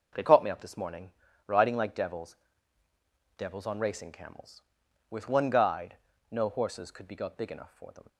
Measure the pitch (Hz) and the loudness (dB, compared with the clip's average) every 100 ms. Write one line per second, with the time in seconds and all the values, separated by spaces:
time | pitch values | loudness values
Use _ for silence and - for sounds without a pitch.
0 | _ - 98 151 107 87 - - 90 85 | _ -6 8 8 8 -6 -10 -8 -8 -8
1 | 92 _ _ _ - 104 117 120 107 - | -16 _ _ _ 0 4 4 2 -2 -2
2 | 92 85 85 - _ _ _ _ _ _ | -4 -6 -12 -18 _ _ _ _ _ _
3 | _ _ _ - 95 95 107 104 110 101 | _ _ _ -8 -8 -6 -6 -2 -2 -2
4 | 85 82 87 - - - _ _ _ _ | -12 -14 -16 -16 -20 -20 _ _ _ _
5 | _ 110 113 135 139 120 101 85 87 - | _ -10 2 2 4 4 4 0 -10 -16
6 | _ _ _ 113 107 107 107 - 85 - | _ _ _ -2 -2 0 -4 -4 -14 -14
7 | 95 101 98 - 113 78 - _ - - | -14 -10 -10 -6 -8 -8 -14 _ -18 -18
8 | - | -20